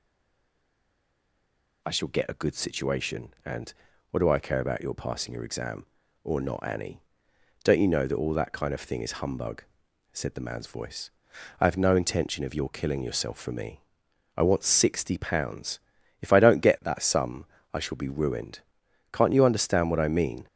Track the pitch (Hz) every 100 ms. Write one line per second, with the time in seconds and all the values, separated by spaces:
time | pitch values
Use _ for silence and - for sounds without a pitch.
0 | _ _ _ _ _ _ _ _ _ _
1 | _ _ _ _ _ _ _ _ 80 -
2 | 73 71 64 - 76 - - - 67 67
3 | - - - _ - 117 113 - _ _
4 | _ 85 87 71 - 67 64 62 76 -
5 | 60 58 - 60 58 - 60 52 - _
6 | _ _ - 76 67 60 - 53 50 -
7 | _ _ _ _ _ _ - 85 98 80
8 | 67 - 78 78 - - 73 69 - 64
9 | 57 - 71 64 57 55 _ _ _ _
10 | _ - 69 - 60 58 - 58 57 -
11 | - _ _ - - - 90 92 95 92
12 | 87 90 - - 67 73 67 - 78 69
13 | 60 - 60 55 - 60 53 - _ _
14 | _ _ _ - 87 95 - - 113 -
15 | - 90 - 85 64 - - - _ _
16 | _ _ - 98 113 78 107 - 85 -
17 | - 78 62 64 - _ _ 85 - 64
18 | 67 69 76 58 55 - _ _ _ _
19 | _ - 107 131 131 107 - 90 85 80
20 | 78 82 73 60 -